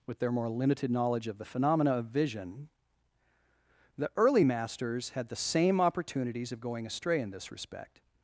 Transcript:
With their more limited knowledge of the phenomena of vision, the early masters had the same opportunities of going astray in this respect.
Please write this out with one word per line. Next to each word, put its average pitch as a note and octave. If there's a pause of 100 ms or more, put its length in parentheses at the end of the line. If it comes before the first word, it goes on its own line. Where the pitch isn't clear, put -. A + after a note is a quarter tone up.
With B2
their B2
more A#2+
limited C3
knowledge A#2+
of G#2
the G#2+
phenomena C#3+
of A#2
vision, A2+ (1300)
the C#3+
early A#3
masters A#2+
had A#2+
the A2+
same F#3
opportunities B2
of A#2
going A#2
astray E3
in G#2
this F#2+
respect. - (220)